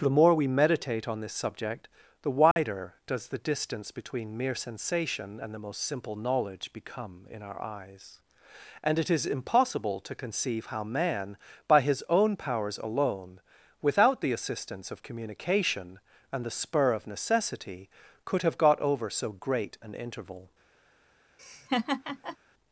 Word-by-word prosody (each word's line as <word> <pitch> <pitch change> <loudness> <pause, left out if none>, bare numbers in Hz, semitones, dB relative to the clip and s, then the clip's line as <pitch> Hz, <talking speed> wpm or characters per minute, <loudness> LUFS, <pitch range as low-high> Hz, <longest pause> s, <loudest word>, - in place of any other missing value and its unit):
The 140 - +4
more 155 +5 +9
we 150 -4 +3
meditate 135 -4 +3
on 110 -2 -3
this 110 -1 -7
subject, - - -4 0.4
the 145 - 0
wider 145 - +4
does - - -4
the - - -5
distance 140 -8 -3
between 110 -3 -7
mere 130 +2 -2
sensation 115 - -3
and 110 -1 -9
the 110 - -9
most 105 -1 -5
simple 125 -7 -5
knowledge 110 -4 -2
become 90 +1 -12
in 110 - -13
our 100 0 -10
eyes; 95 -2 -11 0.6
and 155 +1 +2
it 165 +3 +1
is 165 -4 +3
impossible 130 - +2
to - - -9
conceive 115 -1 -3
how 110 -3 -5
man, 110 - -1 0.3
by 150 -2 +9
his 140 0 +1
own 200 +4 +5
powers 110 -8 -3
alone, 95 -7 -2 0.4
without 205 - +6
the 130 - +1
assistance 95 -4 -5
of - - -10
communication, 115 - -1 0.3
and 130 -3 -4
the 115 - -5
spur 140 -4 +2
of 110 - -5
necessity, 105 - -2 0.3
could 185 -1 -1
have 165 -2 +2
got 150 -2 +6
over 140 -7 0
so 105 - -2
great 120 +2 -3
an 110 -2 -13
interval. 95 -6 -10
120 Hz, 145 wpm, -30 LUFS, 105-150 Hz, 0.6 s, more